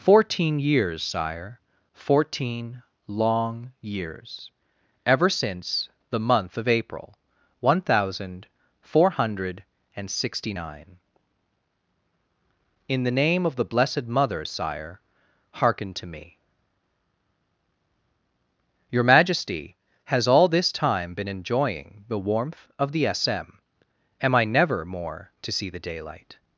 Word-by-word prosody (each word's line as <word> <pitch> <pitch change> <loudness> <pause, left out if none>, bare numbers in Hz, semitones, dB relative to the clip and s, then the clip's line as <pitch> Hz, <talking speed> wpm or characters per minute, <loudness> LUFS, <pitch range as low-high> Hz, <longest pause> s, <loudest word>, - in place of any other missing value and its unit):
Fourteen 185 -6 +5
years, 135 - +1
sire! 85 +9 -5 0.3
fourteen 125 -5 -1 0.2
long 115 +3 -1
years! 95 -7 -9 0.6
ever 135 +9 +5
since 95 - -2 0.2
the 115 - -2
month 110 -5 +1
of 115 +1 -5
April, 115 -2 -1 0.4
one 170 +6 +3
thousand 95 - -1 0.3
four 170 +5 +4
hundred 95 - -3 0.3
and 100 -1 -9
sixty 105 +1 -3
nine. 85 0 -12 1.9
In 130 -1 -1
the 125 - 0
name 155 +8 +2
of 165 -5 -1
the 120 - 0
Blessed 125 +3 0
Mother, 135 +4 0
sire, - - -7 0.5
hearken 100 -3 0
to 85 - -8
me. 80 -1 -16 2.5
Your 120 - +3
Majesty 160 - +5 0.3
has 125 -4 +1
all 135 +8 +8
this 175 0 +3
time 95 - -1
been 100 +3 -6
enjoying 100 - -3
the 110 -3 -4
warmth 110 - -3
of 140 0 -1
the 160 -3 +1
s - - +1
m. - - -4 0.7
Am 135 -1 +2
I 120 -2 +6
never 130 - +2
more 85 -3 -10
to - - -7
see 100 - -2
the 90 -1 -11
daylight? 80 - -11
115 Hz, 115 wpm, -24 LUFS, 95-140 Hz, 2.5 s, all